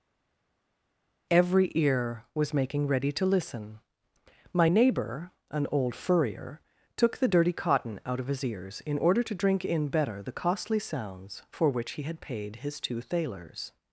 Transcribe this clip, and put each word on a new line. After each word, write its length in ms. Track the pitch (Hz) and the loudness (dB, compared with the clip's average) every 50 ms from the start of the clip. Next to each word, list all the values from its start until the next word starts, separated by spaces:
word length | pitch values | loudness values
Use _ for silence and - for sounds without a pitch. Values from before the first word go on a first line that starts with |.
| _ _ _ _ _ _ _ _ _ _ _ _ _ _ _ _ _ _ _ _ _ _ _ _ _ _ | _ _ _ _ _ _ _ _ _ _ _ _ _ _ _ _ _ _ _ _ _ _ _ _ _ _
Every 400 | 170 175 180 180 180 190 190 - - | 4 4 6 6 4 4 4 4 2
ear 500 | 165 151 143 135 127 123 120 117 113 - _ _ | 2 2 4 2 2 0 -2 -4 -8 -12 _ _
was 220 | 151 151 143 - | -2 -2 2 2
making 320 | 143 135 127 - 147 147 | 0 0 2 0 -2 0
ready 240 | 139 139 127 131 143 139 | 2 0 0 0 -2 -2
to 120 | - 190 | 0 0
listen. 560 | 190 196 185 - - - 113 104 107 110 110 _ _ _ _ _ _ _ _ _ - _ _ _ - | 2 2 0 0 -2 -8 -10 -10 -10 -14 -16 _ _ _ _ _ _ _ _ _ -20 _ _ _ -4
My 180 | - 175 165 | 2 2 4
neighbor, 640 | 165 175 214 247 262 196 131 110 104 117 143 175 180 _ _ _ _ | 4 6 6 4 4 4 0 -4 -4 -6 -8 -8 -12 _ _ _ _
an 180 | - 151 143 - | -4 -2 -2 0
old 240 | - 143 127 123 - | 0 0 0 0 -4
furrier, 680 | - - - 180 175 143 110 - - 101 98 151 - _ _ _ _ _ _ _ | -4 0 2 4 4 4 2 -2 -6 -10 -10 -12 -14 _ _ _ _ _ _ _
took 220 | - 240 233 - | 2 2 2 2
the 100 | - 269 | 0 0
dirty 260 | 214 180 175 165 175 | 4 4 4 4 4
cotton 480 | 175 - - 175 143 - - 117 104 - _ | 0 0 0 2 2 2 0 -4 -8 -6 _
out 140 | 131 127 123 | -4 -4 -4
of 80 | 123 | -2
his 160 | 127 139 131 - | -4 -4 -2 -2
ears 360 | 123 110 92 90 95 - - - | -4 -4 -4 -8 -10 -12 -10 -6
in 140 | 156 147 147 | -4 -2 2
order 240 | - 170 190 233 | 2 4 4 2
to 120 | 240 - 208 | 0 -2 -2
drink 300 | 175 - 196 190 185 - | 0 2 2 2 2 0
in 240 | - 170 156 151 143 | -2 0 0 0 0
better 340 | 131 156 147 120 101 101 | 0 0 0 0 -4 -6
the 140 | 101 - - | -8 -8 -10
costly 420 | - - 175 196 - - - 220 214 | -2 0 0 0 0 -2 -2 -2 -2
sounds 640 | - - - 131 110 98 95 92 95 98 - - - _ | -2 -4 -6 -6 -4 -6 -8 -10 -12 -14 -16 -16 -18 _
for 200 | - - 170 147 | -2 0 2 2
which 220 | 120 120 117 - | 2 0 -4 -4
he 100 | - - | -8 -8
had 180 | 135 151 165 - | -6 -8 -8 -10
paid 360 | - - 131 107 104 104 107 | -8 -8 -6 -6 -6 -8 -8
his 220 | 120 139 143 147 - | -6 -8 -8 -6 -6
two 220 | - - 127 117 | -6 -4 -4 -6
thalers. 720 | 120 _ 175 170 165 131 98 92 87 85 - - - - _ _ _ _ | -4 _ -2 -2 -2 -2 -6 -8 -12 -14 -12 -14 -14 -14 _ _ _ _